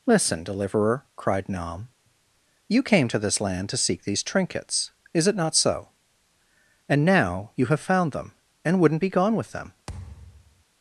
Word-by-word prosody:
"Listen, 210 - +3
Deliverer," 105 +6 -1
cried 95 -4 -3
Nam; 90 +3 -9 0.8
"you 240 +6 +3
came 200 - +4
to - - -1
this 105 -2 0
land 95 -1 -4
to - - -4
seek 95 -6 0
these 100 0 -1
trinkets, 185 -5 -2 0.2
is 165 +2 +3
it 205 - +2
not 160 -3 -2
so? - - +3 1.0
And 145 +1 +3
now 110 - +2
you 130 - +1
have 155 -1 +1
found 185 -5 +1
them - - -10 0.3
and 180 +5 +2
wouldn't 155 0 +4
be 190 - 0
gone 190 +5 +2
with - - -5
them? - - -12
140 Hz, 160 wpm, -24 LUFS, -, 1.0 s, came